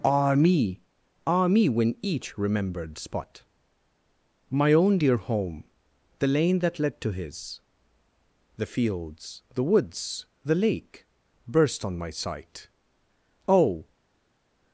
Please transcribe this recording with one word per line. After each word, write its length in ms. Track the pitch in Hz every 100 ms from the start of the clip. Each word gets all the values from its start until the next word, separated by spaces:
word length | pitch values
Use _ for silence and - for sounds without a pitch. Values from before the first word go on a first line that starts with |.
Ah 300 | 127 139 139
me! 460 | 139 170 175 104 92 _ _ _ _ -
ah 200 | 180 180
me! 220 | 214 190
when 260 | 113 113 -
each 340 | 196 151 -
remembered 640 | - 101 104 98 87 80 76
spot, 460 | - 95 - - _ _ _ _ _ _ _ _ _ _ _
My 240 | 135 147
own 240 | 156 196 190
dear 220 | 143 120
home, 480 | - 110 92 78 - _ _ _ _ _
the 80 | 135
lane 320 | 139 170 185
that 200 | 170 170
led 220 | 147 -
to 100 | 117
his 480 | 92 80 - - - _ _ _ _ _ _ _ _ _ -
The 100 | 107
fields, 760 | - 113 92 80 78 - - _ -
the 80 |
woods, 640 | 135 208 95 - - - - _
the 140 | 135 160
lake, 500 | 220 104 _ - _ _ _ _ -
burst 380 | 143 147 -
on 140 | 101 87
my 140 | 85
sight, 580 | - 95 76 - - - _ _ _ _ _ _ _ -
Oh! 400 | 196 135 82 - _ _ _ _ _ _ _ _